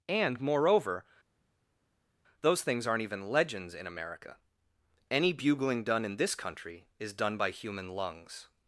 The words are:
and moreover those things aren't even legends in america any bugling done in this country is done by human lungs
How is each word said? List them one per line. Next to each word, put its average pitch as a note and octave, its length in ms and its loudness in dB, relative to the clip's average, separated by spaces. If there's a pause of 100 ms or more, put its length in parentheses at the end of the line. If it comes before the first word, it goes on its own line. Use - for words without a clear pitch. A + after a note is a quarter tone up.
and D#3+ 320 0
moreover C#3+ 640 4 (1400)
those E3+ 200 4
things A#2+ 240 0
aren't A2+ 160 0
even G#2 280 -6
legends A#2 440 0
in F2 140 -12
america E2 500 -10 (720)
any E3 240 2
bugling C3+ 500 2
done A2+ 220 2
in G2+ 100 -4
this E3+ 180 0
country E2+ 540 -10 (100)
is G#2+ 140 -8
done G#2+ 260 0
by G2+ 140 2
human F#2+ 380 -8
lungs F2+ 600 -8 (180)